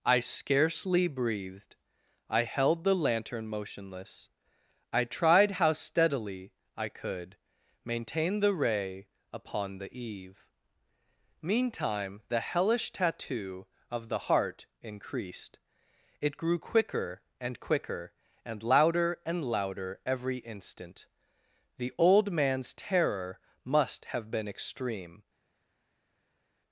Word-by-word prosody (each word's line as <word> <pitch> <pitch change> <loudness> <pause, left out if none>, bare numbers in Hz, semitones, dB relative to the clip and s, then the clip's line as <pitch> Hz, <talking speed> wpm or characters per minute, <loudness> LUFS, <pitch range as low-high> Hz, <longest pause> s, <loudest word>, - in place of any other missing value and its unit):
I 125 0 +7
scarcely 165 +8 +3
breathed. 105 - -4 0.5
I 115 +2 +3
held 140 +7 +2
the 195 0 +5
lantern 115 - -1
motionless. 100 -3 -8 0.6
I 125 - +3
tried 170 +10 +6
how 165 -4 +4
steadily 120 - 0 0.2
I - - -3
could 90 +1 -7 0.5
maintain 155 - -1
the 205 -1 +4
ray 100 - -1 0.2
upon 100 -2 -5
the 100 +4 -10
eve. 100 -6 -10 0.9
Meantime 130 - -1
the 120 - +2
hellish 200 - +1
tattoo 110 - -2 0.2
of 115 -1 -5
the - - -3
heart - - +1 0.2
increased. 105 -4 -8 0.6
It 145 -1 -1
grew 170 +1 0
quicker 170 - 0 0.2
and 125 -1 -5
quicker, - - -3 0.3
and 110 -1 -8
louder 170 +7 +5
and 165 -1 -2
louder 95 -5 -3
every 130 0 -1
instant. 100 -6 -10 0.7
The 125 0 -4
old 200 +4 +7
man's 135 -5 +1
terror 135 - 0 0.2
must 145 +2 +2
have 110 -2 -5
been 110 -1 -2
extreme! 100 -4 -4
120 Hz, 105 wpm, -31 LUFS, 100-165 Hz, 0.9 s, I